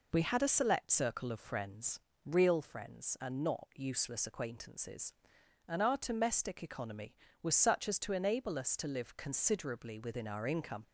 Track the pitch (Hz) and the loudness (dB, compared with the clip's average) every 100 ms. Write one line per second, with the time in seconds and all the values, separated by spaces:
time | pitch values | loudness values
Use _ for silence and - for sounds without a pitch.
0 | _ 165 165 247 277 - 240 180 - - | _ 2 4 4 4 4 4 4 4 2
1 | 123 - 123 113 - 113 98 101 - - | 2 0 -4 -4 -2 -2 -2 -6 -6 -8
2 | _ _ - 170 185 165 - 113 104 117 | _ _ 2 6 6 6 0 -12 -12 -10
3 | - - 131 131 156 127 - - 135 127 | -8 -6 -4 0 0 0 -6 -6 -4 -2
4 | - 117 - - 117 120 - - - 101 | -4 -4 -6 -4 -6 -6 -12 -10 -10 -8
5 | - _ _ - _ _ - 170 220 277 | -10 _ _ -20 _ _ -6 0 2 2
6 | - 226 233 - - - 160 - 117 107 | -2 0 2 2 -2 -6 -10 -6 -6 -6
7 | 107 _ - _ 165 - 240 - - 190 | -10 _ -20 _ 2 6 6 4 0 -4
8 | - 185 196 240 247 147 131 - 151 135 | -2 0 2 0 0 -2 -2 -4 -2 -4
9 | 117 - 143 135 - 208 143 120 117 110 | -4 -8 -6 -2 0 0 0 -6 -6 -8
10 | 117 120 110 104 117 165 - 104 - | -6 -4 -4 -2 0 0 -2 -8 -8